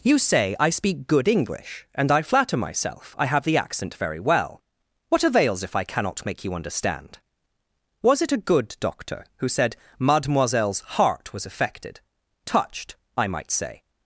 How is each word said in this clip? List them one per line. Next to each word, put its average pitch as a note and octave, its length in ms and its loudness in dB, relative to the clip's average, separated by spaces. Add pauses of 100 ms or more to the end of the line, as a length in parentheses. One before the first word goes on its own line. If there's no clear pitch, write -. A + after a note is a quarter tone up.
'You C#4+ 140 6
say G#2+ 420 2
I D#3 120 2
speak D#3+ 340 -2
good C#3 220 4
English, D#3 640 -2
and C#3 180 0
I D3+ 120 4
flatter B3+ 340 2
myself - 640 -6
I D3 80 0
have C#3+ 160 0
the D#3 140 2
accent - 360 -4
very D#2+ 260 -6
well, A#2 420 0 (480)
what E4 140 2
avails E3 380 2
if F#2+ 140 -8
I G2 80 0
cannot - 420 -4
make F#2+ 180 -8
you F#2+ 100 -4
understand? E2 680 -6 (800)
Was C4 200 4
it E4 100 0
a C#4 60 0
good D#3 420 0
doctor - 460 -6 (120)
who B2+ 100 -4
said B2 280 0 (240)
mademoiselle's C3 840 2
heart - 520 0
was G2+ 120 -10
affected; - 540 -6 (460)
touched, - 500 -2 (200)
I A#2 120 0
might E2+ 240 -6
say?' A#1 320 -6 (220)